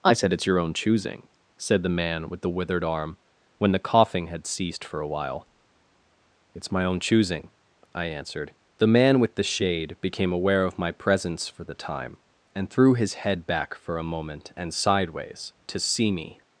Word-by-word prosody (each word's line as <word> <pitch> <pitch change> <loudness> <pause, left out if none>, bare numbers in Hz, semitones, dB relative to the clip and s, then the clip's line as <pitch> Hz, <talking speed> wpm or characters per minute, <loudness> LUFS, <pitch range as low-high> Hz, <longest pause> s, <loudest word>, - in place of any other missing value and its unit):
"I - - +8
said - - +2
it's - - -1
your 95 -1 +4
own 80 -2 -2
choosing," 95 - -1 0.3
said 95 - +2
the 90 -2 0
man 85 -1 -2
with 90 +1 -10
the - - -2
withered 90 0 -2
arm, 80 -1 -3 0.4
when 105 -1 +4
the 95 0 0
coughing 110 -7 +4
had 85 -2 -9
ceased 90 -3 -4
for - - -8
a - - -4
while. 75 0 -5 1.1
"It's - - -10
my 95 -1 +1
own 90 0 0
choosing," 95 -4 +2 0.4
I 90 -1 -4
answered. 75 -4 -7 0.3
The 110 - +6
man 130 +4 +7
with 115 -2 +2
the 100 - 0
shade 85 -5 -1
became 95 -1 -1
aware 95 +1 +3
of 95 - -5
my 85 -1 -1
presence 90 -3 0
for - - -15
the - - -12
time, - - -8 0.4
and 95 -1 -4
threw 130 +3 +6
his 110 -5 0
head 95 -5 -3
back - - -2
for 85 -1 -6
a 80 0 -6
moment 80 -2 -9
and 85 -2 -7
sideways, 95 -1 -1
to - - -6
see 110 -3 +2
me. 85 -5 -7
90 Hz, 190 wpm, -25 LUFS, 80-100 Hz, 1.1 s, I